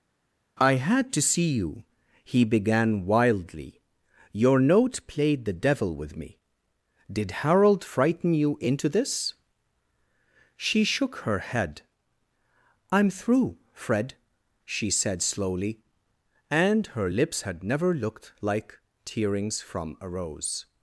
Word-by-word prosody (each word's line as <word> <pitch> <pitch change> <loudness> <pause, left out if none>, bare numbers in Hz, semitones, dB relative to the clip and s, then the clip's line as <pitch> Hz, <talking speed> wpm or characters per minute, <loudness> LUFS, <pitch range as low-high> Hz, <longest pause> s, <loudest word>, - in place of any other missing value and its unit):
"I 135 +1 +6
had 235 - +1
to 150 - +2
see 155 +3 +4
you," 90 - -4 0.4
he 125 -1 +3
began 110 -2 +1
wildly; 100 - +1 0.5
"your 130 +5 +4
note 205 - +4
played 145 -5 -1
the 100 - -2
devil 100 - 0
with 75 +1 -11
me. - - -14 0.7
Did 105 -2 -4
Harold 195 +3 +6
frighten 170 +1 +1
you 150 -1 +1
into 140 +5 0
this?" 220 - -1 1.2
She 215 -2 +2
shook 265 +5 0
her - - -2
head. - - -4 1.1
"I'm 200 +1 +4
through, 235 +6 +1
Fred," 115 +2 -3 0.5
she - - -3
said - - +1
slowly, 100 +3 -2 0.7
and 195 +7 +3
her 100 -7 -3
lips 155 - 0
had 95 -6 -9
never 145 - 0
looked 110 -8 -7
like 105 +1 -4 0.3
tearings 105 0 -3
from 80 -2 -9
a 95 - -12
rose. 90 -5 -6
125 Hz, 120 wpm, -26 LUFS, 100-170 Hz, 1.2 s, I